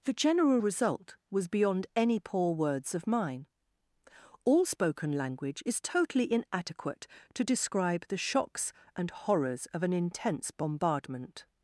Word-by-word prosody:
The 270 - 0
general 305 -3 +5
result 210 -3 0
was 195 -3 -1
beyond 195 -1 +2
any 230 -1 +4
poor 175 -3 0
words 145 -1 -1
of 175 0 -3
mine. 160 - -1 1.0
All 320 +9 +7
spoken 165 - 0
language 140 +1 -4
is 240 -2 0
totally 285 -9 +1
inadequate 190 -7 -3 0.3
to 250 - 0
describe 185 -9 +1
the 195 - -2
shocks 270 +9 0 0.2
and 175 -1 -3
horrors 140 - 0
of 175 +1 -4
an 180 - +1
intense 175 -4 -1
bombardment. 150 -5 -3
180 Hz, 135 wpm, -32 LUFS, 155-230 Hz, 1.0 s, All